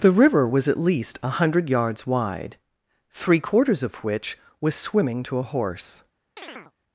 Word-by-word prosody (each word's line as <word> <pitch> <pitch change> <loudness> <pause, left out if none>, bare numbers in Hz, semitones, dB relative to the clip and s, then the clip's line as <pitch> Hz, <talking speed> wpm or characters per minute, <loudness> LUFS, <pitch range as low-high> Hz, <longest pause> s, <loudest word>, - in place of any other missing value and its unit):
The 195 - +8
river 210 - +6
was 135 +4 +1
at - - +1
least 165 -8 -1
a - - -2
hundred 170 +2 +1
yards 115 -3 -1
wide, 115 -9 -3 0.6
three 170 -3 +2
quarters 220 - +2
of 120 - -5
which 105 0 -4 0.2
was 155 0 0
swimming 125 - -1
to 130 0 -4
a 130 -2 -5
horse. - - -4
135 Hz, 155 wpm, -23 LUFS, 120-175 Hz, 0.6 s, The